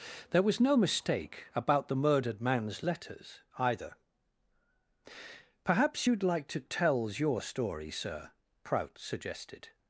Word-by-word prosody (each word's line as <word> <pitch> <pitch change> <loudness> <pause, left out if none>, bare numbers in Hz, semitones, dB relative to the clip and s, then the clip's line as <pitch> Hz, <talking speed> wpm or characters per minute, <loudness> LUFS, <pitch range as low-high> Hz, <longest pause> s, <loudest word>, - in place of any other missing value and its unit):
There 175 - +6
was 210 +2 +2
no 270 +4 +6
mistake 200 -8 +1
about 145 -2 +2
the 135 - -2
murdered 135 -6 +2
man's 120 -5 -1
letters 175 0 -6 0.2
either. - - -1 1.7
"Perhaps 300 -3 +3
you'd 240 -5 +3
like 170 -6 +1
to 160 - -4
tells 125 - 0
your 150 -4 +1
story, 75 0 -5
sir," - - -7 0.3
Prout - - -3
suggested. - - -9
150 Hz, 120 wpm, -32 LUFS, 125-185 Hz, 1.7 s, There